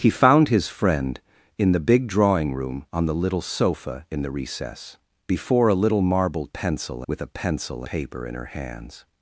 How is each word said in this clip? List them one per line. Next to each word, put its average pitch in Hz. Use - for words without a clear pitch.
He 117
found 143
his 107
friend 69
in 95
the 82
big 123
drawing 95
room 65
on 85
the 78
little 87
sofa 76
in 73
the 69
recess, 65
before 120
a 101
little 104
marble 90
pencil 69
with 76
a 71
pencil 71
paper 67
in 60
her 60
hands. 58